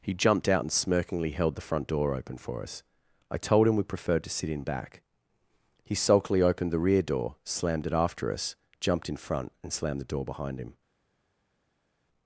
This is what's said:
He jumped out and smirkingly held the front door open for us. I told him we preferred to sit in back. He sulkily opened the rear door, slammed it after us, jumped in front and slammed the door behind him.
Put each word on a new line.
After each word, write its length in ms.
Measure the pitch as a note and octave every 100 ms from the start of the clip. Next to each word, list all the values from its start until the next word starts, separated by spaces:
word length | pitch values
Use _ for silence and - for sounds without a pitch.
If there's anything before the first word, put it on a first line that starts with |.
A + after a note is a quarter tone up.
He 120 | -
jumped 340 | F2+ A2 G2+ G2+
out 140 | F#2
and 100 | -
smirkingly 600 | - - F2+ F2 F2+ D#2+
held 220 | D2+ E2
the 60 | C#2
front 260 | - D#2 C#2
door 280 | D2+ D2
open 220 | C2 - B1+
for 260 | - A#1
us. 200 | G1+ - _ _ _ _ _
I 80 | -
told 300 | - A2 A2
him 80 |
we 80 | G#2+
preferred 400 | F#2+ F#2 - E2
to 60 | -
sit 200 | - D#2+
in 140 | D2+
back. 380 | C#2 C2+ - - _ _ _ _ _ _ _ _
He 120 | _
sulkily 460 | G#2 - G2+ - F#2+
opened 300 | F2+ F2 F2
the 80 | D#2+
rear 220 | F2+ G2
door, 340 | D#2 C2+ A#1+ -
slammed 440 | - - F2 D#2+ D#2
it 60 |
after 380 | E2 E2+ - A1+
us, 240 | G1+ - - _ _
jumped 280 | - F2 -
in 80 | D2
front 360 | - D2+ A#1 _
and 80 | E2
slammed 300 | - D#2 C#2
the 40 |
door 200 | C2 C#2+
behind 340 | C2 B1+ C#2 C2
him. 160 | A#1+ - _ _ _ _ _ _ _ _ _ _ _ _ _ _